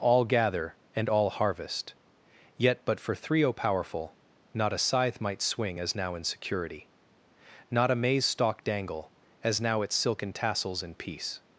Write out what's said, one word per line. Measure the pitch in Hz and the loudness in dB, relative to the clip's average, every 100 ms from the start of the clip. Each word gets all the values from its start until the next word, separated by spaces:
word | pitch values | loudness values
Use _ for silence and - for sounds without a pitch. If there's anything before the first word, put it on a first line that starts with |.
All | 123 127 | 6 4
gather | 117 120 110 90 82 - _ | 6 4 4 0 -4 -10 _
and | - 110 | -4 2
all | 107 101 | 2 2
harvest, | - 107 85 80 - - - _ _ _ - - - | 2 0 0 -6 -8 -10 -18 _ _ _ -20 -20 2
Yet | 123 127 | 4 4
but | - 110 | -2 -2
for | - | -2
three | 104 - 156 | -6 0 4
O | 143 | 4
Powerful, | - 110 95 85 85 80 - _ _ _ | 2 0 0 -2 -6 -8 -12 _ _ _
not | 113 107 | 0 0
a | 95 | 0
scythe | - 127 127 - | 0 2 0 -2
might | 107 98 | -6 -2
swing | - - 104 90 | -4 -2 -4 -2
as | 90 | -4
now | 98 92 87 | -2 -4 -4
in | |
security, | 82 - - 98 82 78 - _ _ _ _ _ - - - | -6 -8 -4 -4 -4 -8 -16 _ _ _ _ _ -20 -20 -2
Not | 120 123 | 2 2
a | 123 | 2
maize | 123 135 - | 2 2 0
stalk | - 117 - | 2 0 0
dangle | - 104 92 80 - _ _ _ | -2 -2 -4 -8 -10 _ _ _
as | 117 107 | -2 0
now | 113 110 | 0 0
its | 101 - | 0 0
silken | 123 110 101 | 0 -2 -6
tassels | - 113 95 98 90 | -2 -2 -2 -4 -6
in | 87 82 | -8 -10
peace. | - 80 - - _ | -10 -8 -10 -12 _